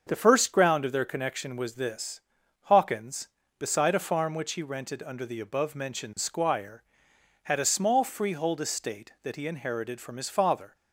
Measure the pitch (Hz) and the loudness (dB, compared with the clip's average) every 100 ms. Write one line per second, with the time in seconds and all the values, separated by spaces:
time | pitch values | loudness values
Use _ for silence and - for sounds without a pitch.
0 | - 160 214 254 - - 175 156 135 135 | -6 4 6 6 4 6 6 4 0 -2
1 | 127 143 131 - 139 123 123 120 123 107 | -2 -4 -6 -6 -8 -6 -8 -4 -6 -6
2 | - - _ _ _ _ - 202 - 110 | -12 -12 _ _ _ _ 6 6 6 -6
3 | 117 - - _ _ _ 139 - 156 185 | -6 -12 -14 _ _ _ -2 4 4 2
4 | - 165 160 156 156 - 143 135 131 135 | 0 0 0 -4 -6 -6 -6 -8 -8 -10
5 | 147 127 123 117 104 135 151 143 135 123 | -10 -8 -8 -8 -4 -4 -4 -4 -8 -8
6 | 117 - - - 165 123 98 113 _ _ | -10 -8 -6 0 0 0 -4 -18 _ _
7 | _ _ _ _ - 143 139 - 196 254 | _ _ _ _ -2 0 2 2 4 2
8 | 254 - 202 156 165 156 147 - - 104 | 2 -2 -2 0 -2 0 -4 -4 -6 -8
9 | - _ 135 120 147 160 131 117 113 123 | -14 _ -10 -6 -6 -6 -4 -4 -4 -8
10 | - 123 131 - 190 139 101 _ _ | -10 -10 -2 2 2 2 -4 _ _